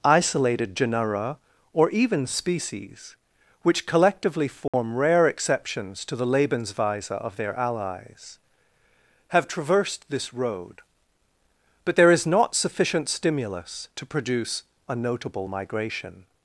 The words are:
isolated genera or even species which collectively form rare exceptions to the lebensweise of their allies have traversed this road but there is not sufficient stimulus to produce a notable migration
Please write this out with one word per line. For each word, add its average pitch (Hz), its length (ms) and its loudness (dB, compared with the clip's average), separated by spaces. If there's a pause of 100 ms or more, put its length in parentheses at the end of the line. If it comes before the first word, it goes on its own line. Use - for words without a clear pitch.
isolated 123 720 2
genera 113 640 -2 (380)
or 160 160 4
even 214 360 0
species - 920 -8 (460)
which 170 240 2
collectively 170 640 2
form 117 480 -4
rare 160 320 4
exceptions - 800 -4
to - 100 -6
the 123 100 -2
lebensweise 117 840 0
of 104 240 -8
their 104 180 -6
allies 110 840 -6 (920)
have 170 200 2
traversed 180 600 -2
this 139 240 -6
road 110 500 -6 (1000)
but 175 120 0
there 175 160 10
is 165 120 4
not 185 300 2
sufficient - 540 0
stimulus 117 880 -4
to 131 100 -12
produce 123 560 -4 (260)
a 135 60 -4
notable 117 540 -4
migration 98 800 -8 (180)